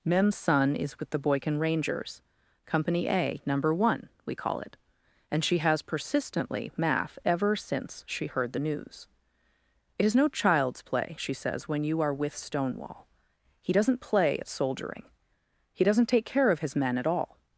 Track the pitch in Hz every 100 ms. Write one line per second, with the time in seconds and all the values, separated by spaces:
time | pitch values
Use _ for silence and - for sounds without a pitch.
0 | 165 180 208 - - 143 135 151 147 -
1 | 151 147 143 139 156 151 160 160 147 -
2 | - - _ _ _ _ - 156 156 170
3 | - 190 135 - - 139 156 165 226 151
4 | - _ - - - 98 - - _ _
5 | _ _ _ 151 - 175 160 156 - 151
6 | - 294 - 170 - 113 113 - 165 127
7 | - - - 170 208 208 - 135 - -
8 | - - 151 - 123 131 151 151 - -
9 | - _ _ _ _ _ _ _ _ -
10 | 214 233 294 - 202 156 131 - - 123
11 | - 156 - 139 - - - 147 151 160
12 | 151 139 147 - - 143 135 - - -
13 | _ _ _ _ _ _ - 180 220 254
14 | - 208 160 139 - - 135 131 - -
15 | - _ _ _ _ _ _ - 185 214
16 | 233 240 - 269 254 165 143 147 131 123
17 | 135 170 - - _